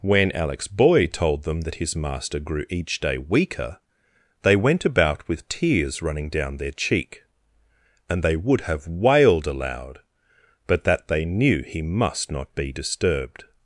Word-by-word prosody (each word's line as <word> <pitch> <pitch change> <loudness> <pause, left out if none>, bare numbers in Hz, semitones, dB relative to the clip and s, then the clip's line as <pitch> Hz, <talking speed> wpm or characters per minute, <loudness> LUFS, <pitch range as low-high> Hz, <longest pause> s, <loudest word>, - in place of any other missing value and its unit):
When 100 -1 +4
Alec's 80 -6 -4
boy - - +5
told 75 0 -2
them 80 0 -4
that 80 0 -7
his 85 -1 -3
master 75 -2 -5
grew 75 0 -6
each 85 -3 -4
day 65 - -1
weaker, 65 +2 -1 0.6
they 100 - +6
went 140 - +3
about 75 - +2
with - - -5
tears 70 +1 0
running 75 -2 -4
down 70 -3 -4
their 70 0 -6
cheek, - - -2 0.9
and 85 0 -2
they 80 - +3
would 125 - +1
have 80 -1 -5
wailed 95 - +5
aloud, 65 -1 -7 0.7
but - - +1
that - - +2
they 80 - 0
knew 110 - +2
he 80 - -8
must 95 +10 -1
not 65 - -8
be 70 -1 -4
disturbed. 65 0 -3
80 Hz, 160 wpm, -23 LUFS, 70-95 Hz, 0.9 s, they